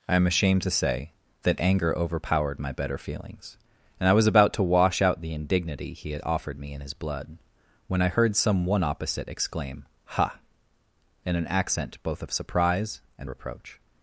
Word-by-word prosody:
I 90 - +3
am 90 0 +5
ashamed 95 +2 +4
to - - -1
say, 65 +5 0 0.3
that - - +2
anger 90 -2 +2
overpowered 80 -4 -1
my 70 0 -4
better 70 +1 -4
feelings, - - -11 0.4
and 95 - +3
I - - +8
was 110 +1 +6
about 105 -1 +7
to 100 - +1
wash 90 +1 +4
out 95 -2 +3
the 80 -1 -6
indignity 80 0 -3
he 75 - -9
had 75 - -6
offered 75 -3 -3
me 70 0 -9
in 70 - -10
his 70 0 -8
blood, 75 -1 -8 0.5
when 90 -1 0
I 90 - +4
heard 115 +3 +2
some 100 -5 +3
one 95 0 +2
opposite 75 -3 -3
exclaim, 65 -2 -5 0.2
"Ha!" - - -1 0.9
in 90 - 0
an 85 -1 -2
accent 95 +2 -1
both - - -5
of - - -10
surprise 90 +5 0 0.2
and - - -11
reproach. - - -11
85 Hz, 185 wpm, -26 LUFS, 75-95 Hz, 0.9 s, I